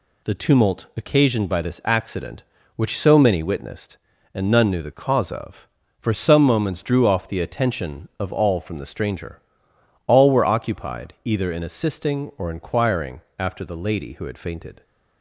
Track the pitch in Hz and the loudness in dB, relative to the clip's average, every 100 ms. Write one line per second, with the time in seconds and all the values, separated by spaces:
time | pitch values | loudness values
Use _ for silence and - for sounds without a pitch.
0 | _ _ - 101 - 135 104 90 - - | _ _ -6 -4 2 4 4 0 -10 -14
1 | - 139 139 113 95 87 85 - - 113 | -2 0 2 0 -2 -2 -4 -6 -2 -2
2 | - - 57 57 _ _ _ - 110 - | -2 -10 -10 -14 _ _ _ -6 -6 0
3 | 156 151 131 90 80 98 52 90 - - | 6 8 6 4 -2 -4 -6 -14 -18 -20
4 | _ _ _ - 95 117 107 90 73 - | _ _ _ -6 2 4 2 0 -6 -10
5 | - 135 90 50 50 - _ _ _ _ | -2 -2 -2 -8 -12 -20 _ _ _ _
6 | 117 107 - 151 139 110 101 90 - 123 | -4 0 4 6 6 4 0 -4 0 2
7 | 117 92 - 95 85 - 127 - 85 71 | 4 2 -2 -4 -4 -2 -4 -2 -8 -8
8 | - _ 98 - 107 90 - 80 69 - | -16 _ -8 -2 0 0 -6 -12 -10 -4
9 | 104 92 - - _ _ _ _ _ _ | -4 -4 -10 -18 _ _ _ _ _ _
10 | - 123 139 131 82 113 - 104 71 60 | 2 6 6 4 2 0 -2 -6 -8 -10
11 | 60 _ 120 104 92 85 85 - 160 - | -14 _ -4 -2 -2 -4 -6 -4 -4 -4
12 | 147 143 143 - 87 82 - 120 117 90 | -4 -4 -8 -8 -8 -8 -4 0 0 0
13 | 69 64 _ - 92 - 82 82 98 107 | -4 -10 _ -6 -6 -6 -10 -6 -4 -4
14 | 58 - 76 64 87 82 - - _ _ | -6 -10 -12 -8 -8 -8 -12 -20 _ _
15 | _ _ | _ _